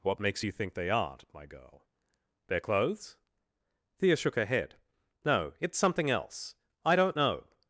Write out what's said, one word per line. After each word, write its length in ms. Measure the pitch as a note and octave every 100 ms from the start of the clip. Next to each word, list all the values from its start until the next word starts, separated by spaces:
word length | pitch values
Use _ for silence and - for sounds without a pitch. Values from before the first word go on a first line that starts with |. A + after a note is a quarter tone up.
"What 180 | G2 G2
makes 240 | G2+ -
you 100 | G#2
think 220 | - G2
they 160 | - F2
aren't, 420 | A2+ D#2+ C2 -
my 120 | D2 D2
girl? 400 | C2+ B1+ C#2 _ _ _ _ _ _ _
Their 120 | F2+
clothes?" 580 | - G2 B2+ G#3+ - - _ _ _ _ _ _ _ _
Thea 180 | F#3 D#3
shook 200 | D3+ A#2+
her 100 | G#2
head. 300 | A#2+ D#2+ - _ _ _ _
"No, 300 | D3+ A#2+ D2+ -
it's 180 | E3+ -
something 320 | F#3+ F3+ D3
else. 460 | A2+ - - - - _ _ D#3+
I 100 |
don't 240 | F3+ F#3+ D3+
know." 320 | C#3 G2+ - _